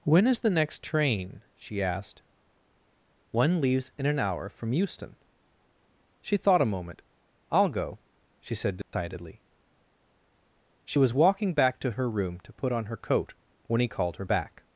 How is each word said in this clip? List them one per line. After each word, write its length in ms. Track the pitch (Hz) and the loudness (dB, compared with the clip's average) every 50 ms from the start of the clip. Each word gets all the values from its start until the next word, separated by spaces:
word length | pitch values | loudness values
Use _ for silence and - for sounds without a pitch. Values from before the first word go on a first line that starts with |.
| _ | _
"When 220 | 151 151 180 208 | 6 6 6 6
is 140 | 254 254 - | 4 2 2
the 100 | - 220 | 2 2
next 320 | 180 165 156 151 - - | 2 2 0 0 -4 -14
train?" 640 | - - - 156 151 139 113 95 92 92 95 104 _ _ _ | -8 -2 0 2 2 2 0 0 -4 -8 -12 -16 _ _ _
she 300 | _ - - 107 98 98 | _ -12 -6 -2 0 0
asked. 400 | 92 87 95 101 - - - _ _ _ _ _ _ _ _ _ _ _ _ _ _ _ _ _ _ _ _ _ _ | 0 0 -2 -6 -10 -18 -20 _ _ _ _ _ _ _ _ _ _ _ _ _ _ _ _ _ _ _ _ _ _
"One 320 | - 113 127 156 180 170 | 0 2 2 2 2 2
leaves 300 | 143 127 127 131 131 - _ - | 2 2 2 0 -2 -6 _ -2
in 80 | 135 | -2
an 100 | 143 151 | 0 0
hour 320 | 147 110 98 90 76 78 98 | 0 -2 -2 -2 -4 -6 -8
from 240 | - - 120 113 123 | -8 -6 -4 -2 0
Euston." 440 | 160 202 - - - - - - _ _ _ _ _ _ _ _ _ _ _ _ _ _ _ _ _ _ _ _ _ | 0 0 -2 -4 -10 -12 -14 -14 _ _ _ _ _ _ _ _ _ _ _ _ _ _ _ _ _ _ _ _ _
She 160 | _ - 208 | _ -2 -2
thought 240 | 196 - 202 185 170 | 0 4 4 4 4
a 140 | 139 110 98 | 4 2 0
moment. 280 | 92 87 87 85 - _ _ _ _ _ _ _ _ _ _ | -2 -4 -8 -12 -14 _ _ _ _ _ _ _ _ _ _
"I'll 180 | - 175 202 175 | 2 2 2 2
go," 300 | 117 101 82 73 101 - _ _ _ _ _ _ _ _ | 0 -2 -4 -4 -6 -12 _ _ _ _ _ _ _ _
she 160 | - - 117 | -8 -8 -6
said 220 | - - 104 92 | -2 -2 -4 -4
decidedly. 680 | 92 - _ - 98 87 85 - 87 87 82 - - _ _ _ _ _ _ _ _ _ _ _ _ _ _ _ _ _ _ _ _ _ _ _ _ _ _ _ _ _ | -4 -12 _ -4 -4 -4 -4 -8 -10 -10 -12 -14 -18 _ _ _ _ _ _ _ _ _ _ _ _ _ _ _ _ _ _ _ _ _ _ _ _ _ _ _ _ _
She 160 | - - | -2 2
was 160 | 147 135 120 | 4 4 4
walking 400 | 117 135 160 185 202 - 214 190 | 4 4 4 4 4 2 -2 0
back 280 | 160 - 135 127 - _ | 2 2 2 2 0 _
to 180 | - 127 104 131 | -4 -4 -2 -2
her 100 | 131 120 | -2 -2
room 300 | 110 104 95 90 87 92 | 0 0 -2 -2 -4 -8
to 120 | - - | -14 -18
put 180 | - - - 127 | -8 -4 -2 -2
on 140 | 123 117 110 | -2 -2 -4
her 120 | 117 117 | -6 -8
coat 380 | - - - 139 107 82 - - _ _ _ _ _ _ | -10 -2 0 0 0 0 -2 -12 _ _ _ _ _ _
when 160 | - 117 117 | -2 0 2
he 80 | 123 117 | 2 0
called 280 | - - 90 87 85 | 0 -2 -2 -2 -2
her 80 | - 98 | -6 -2
back. 420 | 87 107 90 82 - _ - _ _ _ | 0 0 0 -2 -6 _ -20 _ _ _